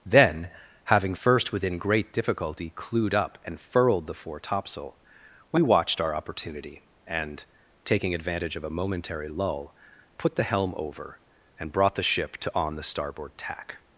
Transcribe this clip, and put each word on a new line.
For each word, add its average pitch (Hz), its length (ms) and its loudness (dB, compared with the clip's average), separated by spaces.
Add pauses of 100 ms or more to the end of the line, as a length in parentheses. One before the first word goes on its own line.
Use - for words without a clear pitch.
Then, 90 440 6 (360)
having 95 280 4
first 123 420 2
within 92 240 -2
great 101 360 0
difficulty 85 580 -2
clewed 110 420 -2
up 101 320 0
and 85 160 -10
furled 113 460 4
the 80 80 -8
fore 76 260 -12
topsail, - 580 -6 (520)
we 170 120 4
watched 95 380 4
our 80 140 0
opportunity 76 680 -8 (240)
and, 78 380 -6 (400)
taking 98 300 0
advantage 85 400 -4
of 78 100 -6
a 78 60 -6
momentary 87 580 -4
lull, 76 460 -4 (420)
put - 180 0
the - 80 0
helm 98 340 0
over, 76 440 -10 (380)
and 78 140 -8
brought 98 220 4
the 95 80 -2
ship - 340 -2
to - 180 -6
on 78 220 -2
the 76 60 -8
starboard 73 540 -8
tack. - 420 -12 (200)